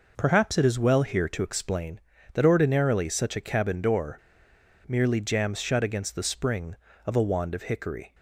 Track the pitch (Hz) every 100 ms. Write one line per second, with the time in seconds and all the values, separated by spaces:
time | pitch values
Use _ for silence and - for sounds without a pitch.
0 | _ - 143 180 220 - 131 120 120 131
1 | 139 98 80 - 95 - - 90 82 87
2 | _ _ - - 151 170 143 135 139 107
3 | 82 - 113 107 - 113 101 90 107 110
4 | 76 - _ _ _ _ _ _ - 123
5 | 123 117 104 110 104 101 - 123 110 104
6 | 98 - - - 131 107 85 87 _ -
7 | - 117 107 90 87 90 - 117 - 65
8 | - _